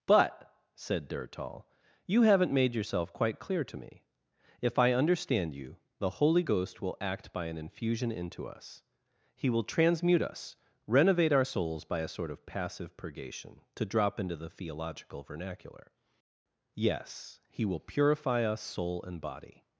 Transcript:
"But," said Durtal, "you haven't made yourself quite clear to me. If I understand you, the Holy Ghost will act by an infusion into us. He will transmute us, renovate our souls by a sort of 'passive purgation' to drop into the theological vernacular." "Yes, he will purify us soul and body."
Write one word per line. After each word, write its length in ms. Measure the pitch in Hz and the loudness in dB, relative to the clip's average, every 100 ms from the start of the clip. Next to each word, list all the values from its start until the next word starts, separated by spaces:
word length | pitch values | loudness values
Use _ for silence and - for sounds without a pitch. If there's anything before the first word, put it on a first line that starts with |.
"But," 500 | - 208 98 - - _ _ | 6 6 6 -2 -20 _ _
said 320 | - - 90 73 | -18 -4 -4 -2
Durtal, 600 | 76 64 - 65 - - _ _ _ - | -6 -6 -8 -10 -10 -18 _ _ _ 0
"you 160 | 214 | 4
haven't 300 | 220 196 180 | 6 6 4
made 220 | 135 131 | 4 2
yourself 380 | 117 101 95 85 | 2 0 -2 -2
quite 260 | - 113 - | 0 -2 -2
clear 240 | - 185 | -4 -4
to 140 | 135 73 | -4 -8
me. 280 | 57 - _ _ _ _ _ _ | -14 -18 _ _ _ _ _ _
If 200 | 123 - | 0 4
I 140 | 123 | 4
understand 600 | 123 156 175 - 117 82 | 4 4 2 2 0 0
you, 240 | 69 65 - _ _ | -4 -12 -14 _ _
the 180 | 95 - | -4 2
Holy 260 | 151 170 | 4 4
Ghost 400 | 165 101 92 - | 2 0 0 -4
will 160 | 95 - | -8 -4
act 320 | 98 98 - | -4 -4 -8
by 140 | 92 82 | -6 -6
an 120 | 80 | -6
infusion 540 | 78 - 113 113 117 | -10 -4 -4 -2 -2
into 340 | 104 87 - 62 | -4 -6 -8 -10
us. 360 | 50 - - _ _ _ _ _ | -12 -18 -20 _ _ _ _ _
He 160 | _ 135 | _ 0
will 140 | 117 | 0
transmute 580 | 104 - 165 170 175 175 | 0 2 4 4 2 2
us, 340 | 95 - - - _ _ - | 2 -6 -16 -18 _ _ 2
renovate 460 | 123 180 175 160 | 4 6 4 4
our 120 | 139 | 2
souls 420 | 127 107 82 80 | 2 0 -2 -4
by 160 | - 85 | -4 -4
a 80 | 80 | -4
sort 220 | - 80 | -4 -6
of 160 | 73 - | -8 -8
'passive 500 | 101 90 - 85 - | -6 -6 -6 -12 -10
purgation' 680 | 85 73 65 - - 73 _ | -12 -10 -10 -12 -14 -20 _
to 120 | - 98 | -6 0
drop 340 | 110 101 - | 2 2 0
into 160 | 92 80 | -4 -4
the 140 | 82 | -8
theological 760 | - 85 76 80 76 - 76 | -10 -10 -6 -8 -8 -12 -14
vernacular." 680 | 73 76 92 90 - 50 - _ _ _ _ _ _ _ _ | -10 -10 -8 -10 -14 -20 -20 _ _ _ _ _ _ _ _
"Yes, 680 | - 110 78 - - - - _ | 0 0 0 -8 -16 -18 -20 _
he 140 | - | -4
will 160 | 107 85 | -2 -2
purify 640 | - 147 143 147 139 120 | -4 2 2 2 0 0
us 180 | 110 107 | 0 -2
soul 400 | - - 87 87 | -6 -4 -4 -4
and 160 | 90 85 | -6 -8
body." 440 | 76 69 - - _ | -8 -10 -16 -20 _